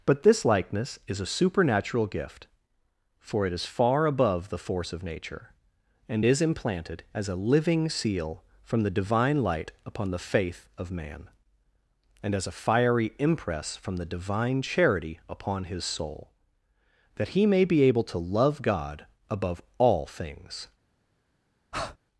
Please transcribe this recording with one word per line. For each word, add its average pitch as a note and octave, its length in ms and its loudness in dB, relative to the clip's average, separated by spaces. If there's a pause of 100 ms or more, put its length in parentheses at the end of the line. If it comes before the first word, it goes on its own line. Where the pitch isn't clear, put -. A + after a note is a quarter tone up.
But C#3 180 2
this A3 220 6
likeness G#2 640 0
is G2 120 -4
a F#2+ 60 -4
supernatural B2 800 2
gift, - 400 -8 (720)
for G2+ 260 -2
it F2+ 80 0
is F2 120 -6
far C3 400 2
above A2+ 440 2
the G#2 80 -6
force F2+ 360 -4
of F2 100 -8
nature, - 500 -12 (560)
and A2 160 0
is C3+ 160 4
implanted G2+ 640 -4 (100)
as G#2 140 -4
a F#2 80 -4
living D#3 540 2
seal F2 520 -4 (200)
from A#2 200 -2
the G2+ 80 2
divine A#2 520 0
light E2 300 -2 (120)
upon G2 260 -6
the F2+ 80 -4
faith F#2 500 -2 (100)
of F2+ 140 -8
man, D2+ 360 -10 (920)
and G#2 120 -2
as F#2+ 120 -2
a F2+ 60 -8
fiery A#2+ 680 2
impress A2 580 -2
from F#2 220 -6
the F2 80 -4
divine G2+ 560 -2
charity F#2 680 0
upon F#2+ 380 -6
his F2 180 -8
soul, - 460 -8 (840)
that - 140 -4
he G3+ 160 4
may F#3+ 180 6
be E3+ 180 4
able A#2 220 6
to - 140 -6
love A2 440 2
God D2+ 440 -4 (220)
above F#2+ 340 -4 (160)
all G2 280 4
things. - 640 -12 (1500)